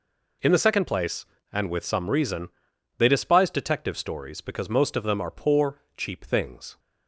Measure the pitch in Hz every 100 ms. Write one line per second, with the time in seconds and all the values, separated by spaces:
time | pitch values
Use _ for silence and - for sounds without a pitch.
0 | _ _ _ _ - 175 220 208 185 95
1 | 85 - - _ _ 104 98 87 - 98
2 | 90 147 127 87 87 _ _ _ _ _
3 | 120 135 - 175 190 143 - 147 - 82
4 | - 78 69 78 - - 90 117 143 123
5 | 107 101 87 - - 147 143 139 _ -
6 | - 92 - 113 71 60 - - _ _